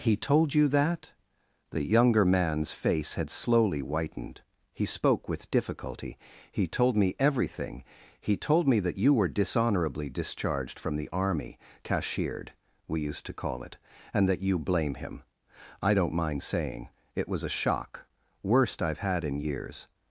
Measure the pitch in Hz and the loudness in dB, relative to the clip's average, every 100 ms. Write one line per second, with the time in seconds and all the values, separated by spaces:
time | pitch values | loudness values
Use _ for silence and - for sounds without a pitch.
0 | 113 104 - 147 160 151 147 143 151 175 | 2 0 2 2 4 2 4 2 2 -2
1 | - _ _ _ _ _ _ 82 73 110 | -8 _ _ _ _ _ _ -4 4 6
2 | 123 107 92 92 85 78 78 - 113 82 | 6 6 6 4 4 0 -2 -2 0 0
3 | 76 - 80 - - 117 110 76 67 76 | -2 -4 -4 -2 2 4 4 0 -2 -2
4 | 80 - 57 - _ _ _ - 107 - | -2 -6 -10 -12 _ _ _ -4 -4 0
5 | 143 117 - 80 - 123 - 82 65 62 | 2 2 0 -6 0 -2 0 -8 -8 -8
6 | 64 - - - - - 90 - 127 107 | -10 -10 -20 -20 -10 -4 -2 2 2 4
7 | 95 - 139 139 82 - 60 60 - - | 2 2 0 2 -2 -4 -8 -8 -16 -20
8 | - _ - 104 - 160 143 113 90 87 | -20 _ -2 -2 2 2 4 2 0 2
9 | 120 131 90 101 98 120 117 98 80 67 | 4 4 2 0 0 2 2 2 0 -2
10 | 71 67 80 - 90 69 67 - 87 76 | -4 -4 -6 -4 -2 -2 -4 -6 -4 -4
11 | 76 90 95 82 58 - - - - 87 | -2 -2 0 -2 -4 -12 -20 -18 -2 -2
12 | - - 78 50 - _ _ _ - 80 | -2 -4 -4 -4 -10 _ _ _ -6 -4
13 | 73 73 - - 71 64 58 - _ - | -2 -6 -10 -6 -6 -6 -10 -16 _ -20
14 | - 107 95 92 95 90 76 87 76 73 | -4 2 2 2 0 0 2 0 0 -4
15 | 71 65 _ _ _ - - - 101 98 | -8 -12 _ _ _ -20 -20 -4 2 2
16 | 87 85 80 73 - 90 73 58 58 _ | 2 0 0 -2 -2 -2 -2 -6 -12 _
17 | _ - - 92 80 - - 67 - - | _ -6 -4 -4 -4 -4 -2 -2 -6 -16
18 | - _ _ _ 95 123 127 - 82 78 | -20 _ _ _ 0 2 2 0 -2 -2
19 | 101 90 76 69 76 65 50 71 - _ | -2 -2 -2 -2 -2 -4 -8 -12 -18 _
20 | _ | _